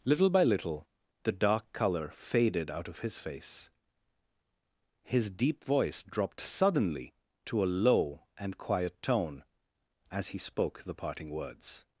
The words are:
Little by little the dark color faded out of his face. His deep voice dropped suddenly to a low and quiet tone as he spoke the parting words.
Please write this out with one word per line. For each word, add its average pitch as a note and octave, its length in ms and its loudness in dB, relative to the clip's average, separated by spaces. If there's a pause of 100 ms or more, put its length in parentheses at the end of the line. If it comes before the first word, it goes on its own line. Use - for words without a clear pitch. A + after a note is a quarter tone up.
Little D#3+ 280 4
by F#3 120 6
little F2+ 440 2 (360)
the A2 80 2
dark G#2 420 0
color F2 360 0
faded F2+ 640 0
out E2 160 -6
of F2 140 -10
his - 180 -6
face. - 500 -10 (1300)
His A#2 260 0
deep A#2+ 340 0
voice B2+ 380 0
dropped - 400 -4
suddenly G#2+ 720 0 (320)
to G#2+ 180 0
a F#2 60 2
low F#2 540 2 (120)
and G2 220 -6
quiet F2+ 460 -2
tone E2+ 400 -2 (680)
as G2 200 -4
he F#2+ 100 -8
spoke - 460 -4
the F2 100 -6
parting D#2 340 -8
words. C#2 560 -8 (160)